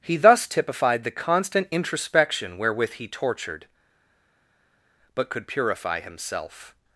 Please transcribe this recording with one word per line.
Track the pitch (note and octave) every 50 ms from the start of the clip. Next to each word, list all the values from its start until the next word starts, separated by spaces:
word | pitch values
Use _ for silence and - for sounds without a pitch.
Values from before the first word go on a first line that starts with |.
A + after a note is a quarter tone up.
He | - - E3+
thus | D#3 E3 G#3+ A#3+ A#3+ -
typified | - - E3 - - C3+ - C#3 B2 A#2+ A#2+ A2+
the | A#2+
constant | - - - - E3+ F#3 G3 - - G3 F#3+ -
introspection | E3 E3+ E3+ - - D3+ - - - D#3+ D3+ - - - G#2+ F#2 F2+
wherewith | F2+ G#2+ A2+ G#2+ A2+ A#2 A2
he | - - A#2+
tortured, | G#2 - - C3+ B2+ G#2+ - - - - D#2 - _ _ _ _ _ _ _ _ _ _ _ _ _ _ _ _ _ _ _ _ _ _ _ _ _ _ _ _ _ _
but | B2+ B2 -
could | - A#2+ G#2
purify | - - C#3+ B2+ A2 F#2+ - - F2+ E2+ E2+
himself. | F2 F#2 E2+ D#2+ - - G2 F2 D#2 - - - - - _ _ _ _ _